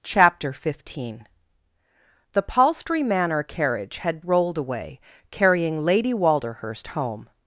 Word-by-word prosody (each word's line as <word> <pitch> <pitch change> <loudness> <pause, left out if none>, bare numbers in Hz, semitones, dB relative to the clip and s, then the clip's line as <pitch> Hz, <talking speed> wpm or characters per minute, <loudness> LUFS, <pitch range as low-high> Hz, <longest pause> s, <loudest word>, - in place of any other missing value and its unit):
Chapter 175 - +5
Fifteen 130 -7 -7 1.0
The 200 - +2
Palstrey 305 +7 +2
Manor 175 - 0
carriage 120 -10 -3
had 165 -2 -4
rolled 175 -1 +1
away 130 -2 -6 0.3
carrying 175 -5 +3
Lady 205 +11 +2
Walderhurst 115 - -1
home. - - -6
165 Hz, 105 wpm, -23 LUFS, 135-185 Hz, 1.0 s, Chapter